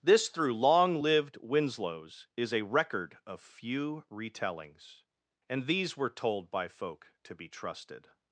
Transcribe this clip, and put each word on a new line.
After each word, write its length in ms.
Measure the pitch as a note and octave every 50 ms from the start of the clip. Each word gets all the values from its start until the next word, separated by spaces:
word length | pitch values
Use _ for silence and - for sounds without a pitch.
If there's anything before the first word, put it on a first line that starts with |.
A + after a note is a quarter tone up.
| -
This 260 | D#3 G#3 A3+ A3 -
through 260 | - E3+ D#3 C3 A#2
long 480 | A2 B2 C#3 D#3+ F3 F3+ F3+ F3 D3+
lived 360 | C#3+ D#3 D#3 D#3 C#3+ C#3+ - -
Winslows 840 | - A2+ C3+ D3+ D3+ C3+ A2+ A#2 G2 F2 E2 D#2+ D#2+ D#2+ - - - _ _
is 160 | - A#2+ A2 A#2
a 80 | A2
record 560 | G#2+ G2 A2+ D3+ D#3+ - - G2 F2 D#2 - - _
of 140 | G#2 F#2+ E2
few 640 | - - - - - A#2 B2+ C#3 C#3+ D3+ D3+ D#3 - _
retellings; 920 | G#2 G#2+ A2 A2 - - A2 F#2+ F2 E2 D#2 D2 D2+ _ - - - _ _ _ _ _ _ _ _ _ _ _
and 160 | B2+ C3+ B2+
these 320 | C3+ E3+ F#3+ F#3+ E3 -
were 120 | C#3+ C#3 A#2
told 400 | _ - - A#2 G#2 G2+ F2+ E2+
by 200 | - F#2+ F2+ F2
folk 380 | - - G2+ F2+ D#2 _ - _ _ _ _
to 100 | - F2+
be 140 | D#2+ F2
trusted. 600 | D#2+ - - - F2 D#2+ - - _ C2+ - _ _ _ _ _ _